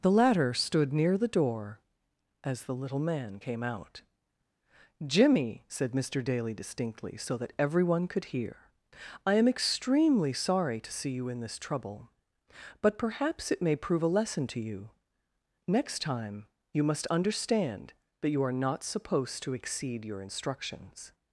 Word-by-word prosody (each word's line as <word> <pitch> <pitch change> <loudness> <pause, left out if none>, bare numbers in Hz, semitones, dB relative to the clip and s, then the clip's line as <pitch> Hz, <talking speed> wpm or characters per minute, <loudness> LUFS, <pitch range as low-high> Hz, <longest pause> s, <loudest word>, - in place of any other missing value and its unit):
The 185 - +5
latter 215 - +6
stood 150 +1 +3
near 160 +5 +4
the 240 +4 +2
door 115 - 0 0.6
as 130 -3 -4
the 130 - -5
little 135 +3 -3
man 130 -12 -3
came 115 +3 -6
out. 120 -1 -6 1.1
"Jimmy," 170 - +5
said 135 -3 -3
Mister 135 +1 -1
Daly, 120 -3 -2
distinctly, 110 +4 -7
so 125 +3 -4
that 120 0 -7
everyone 170 +4 +3
could 195 -6 -5
hear, 115 -5 -4 0.7
"I 195 +1 +4
am 225 +3 +7
extremely 255 - +4
sorry 165 -6 +1
to - - -12
see 140 - -4
you 125 -1 -4
in 120 -1 -6
this 115 -3 -7
trouble; 115 -4 -7 0.7
but 210 0 +4
perhaps 280 +7 -1
it - - -2
may 155 -3 +3
prove 165 +3 0
a 165 +3 +3
lesson 205 - +1
to 120 - -6
you. 110 -1 -9 0.8
Next 245 +10 +1
time 110 -7 -5 0.3
you 150 - +2
must 150 0 0
understand 205 +4 0 0.3
that 150 - +1
you 140 -2 +2
are 130 -1 -1
not 130 0 -1
supposed 140 - -2
to 135 - -4
exceed 120 -2 -5
your 105 -3 -8
instructions." 95 0 -7
140 Hz, 155 wpm, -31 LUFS, 120-185 Hz, 1.1 s, am